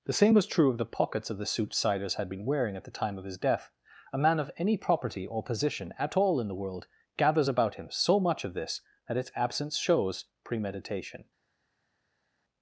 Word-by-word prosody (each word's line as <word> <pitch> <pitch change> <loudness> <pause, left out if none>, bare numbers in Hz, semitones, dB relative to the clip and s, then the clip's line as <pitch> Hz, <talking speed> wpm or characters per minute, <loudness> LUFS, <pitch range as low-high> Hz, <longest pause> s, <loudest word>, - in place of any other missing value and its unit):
The - - -2
same 210 +2 +7
was 210 -4 +7
true 150 -5 +5
of 120 - -2
the 115 - -1
pockets - - -2
of - - -3
the 105 +1 -6
suit 110 -1 -1
Siders 100 -2 +1
had 100 -3 -4
been 95 +3 -8
wearing 125 -9 0
at - - -13
the - - -14
time 100 -3 -4
of 95 - -11
his 95 -1 -7
death. - - 0 0.4
A - - -2
man 155 +2 +4
of 145 -2 -3
any 205 +5 +1
property 125 - -1
or 110 +1 -4
position 135 +6 -2
at 150 - -3
all 190 -7 +4
in 110 - -3
the 95 - -6
world 95 -2 -7 0.3
gathers 150 -3 +4
about 125 -2 +2
him - - -12
so 190 +4 +4
much 175 -4 +1
of 100 - -6
this - - -4 0.3
that 120 - -3
its 125 0 -3
absence 145 +5 -1
shows 95 - +1 0.2
premeditation. 100 -5 -6
120 Hz, 210 wpm, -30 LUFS, 100-155 Hz, 0.4 s, same